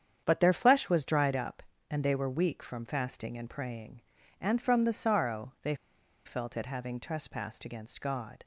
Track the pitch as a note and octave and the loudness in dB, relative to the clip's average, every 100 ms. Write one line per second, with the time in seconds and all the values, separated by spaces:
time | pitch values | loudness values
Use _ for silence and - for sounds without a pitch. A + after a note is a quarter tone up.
0 | _ _ - E3 F3+ F3+ B3 C4+ - E3+ | _ _ 0 6 6 6 6 6 4 2
1 | - D3+ C#3+ C3 A#2+ - - _ _ D3 | 4 2 2 0 -4 -8 -20 _ _ -2
2 | C#3+ C3+ C3+ C3 F3+ - - A#2+ A#2 C#3+ | 0 0 0 0 0 -2 -8 -8 -4 -4
3 | B2+ - A#2+ A#2+ A#2+ - B2 A#2 A#2 A#2 | -4 -4 -6 -6 -8 -6 -6 -8 -12 -16
4 | _ _ - _ F#3+ A#3 - A#3+ A#3 A3 | _ _ -20 _ -2 0 4 4 4 2
5 | A3+ G3+ B2+ A2 B2+ _ D3 D3 _ _ | 2 2 2 -2 -8 _ -4 -4 _ _
6 | _ _ - B2+ A#2+ A#2 A2+ C3 B2 B2 | _ _ -8 -6 -4 -4 -4 -6 -6 -8
7 | - D#3 - A#2+ G#2 - A#2 A#2 G#2+ - | -4 -4 -4 -6 -6 -6 -8 -8 -8 -6
8 | C#3 C3+ A2 A#2+ | -4 -4 -6 -12